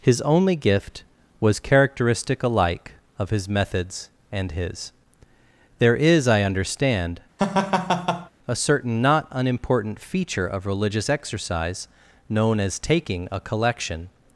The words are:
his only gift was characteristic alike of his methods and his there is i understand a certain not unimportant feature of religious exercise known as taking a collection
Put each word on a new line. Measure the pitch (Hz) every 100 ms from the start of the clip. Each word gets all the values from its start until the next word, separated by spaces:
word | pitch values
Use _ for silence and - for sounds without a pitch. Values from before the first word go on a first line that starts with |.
his | - 120
only | 147 165 190
gift | 165 104 98 - - - _ _ _
was | 110 104
characteristic | - 139 139 - 120 113 - 131
alike | 123 110 87 87 - - _ -
of | 98
his | 107 95
methods | 101 98 95 90 - - _ _
and | 101 92
his | 85 87 - - _ _ _ - _ _ _ _ _
there | 120
is | 120 156 170 123
i | 107
understand | 98 95 95 - 139 107 85 87 _ _ - 196 190 180 - 175 - 175 - _ -
a | 117
certain | - 143 123 113
not | 131 156 -
unimportant | 131 127 123 - 127 104 104
feature | - 185 180 - 90
of | 98 98
religious | 98 104 107 -
exercise | 147 - 104 - 85 82 98 - _ _ _ _
known | 107 110 107
as | 98 -
taking | - 165 - 90 90
a | 92
collection | - 110 117 - - 80 90 _ _